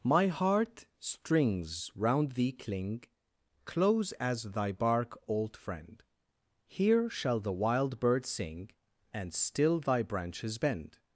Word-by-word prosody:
"My 165 +9 +6
heart 200 +5 +1
strings 95 - 0
round 130 +8 +2
thee 125 +1 0
cling, 105 -1 -6 0.6
Close 200 +3 +2
as 125 -2 -2
thy 105 -1 -2
bark, 115 +4 +1
old 110 0 -2
friend! 85 -5 -11 0.6
Here 225 +4 +3
shall 125 - -1
the 100 -2 -3
wild 120 +6 +1
bird 125 +2 +3
sing, 95 -3 -6 0.4
And 95 -5 -6
still 155 - +3
thy 130 -5 +2
branches 105 +1 -5
bend. 115 - -2
120 Hz, 125 wpm, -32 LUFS, 100-150 Hz, 0.6 s, My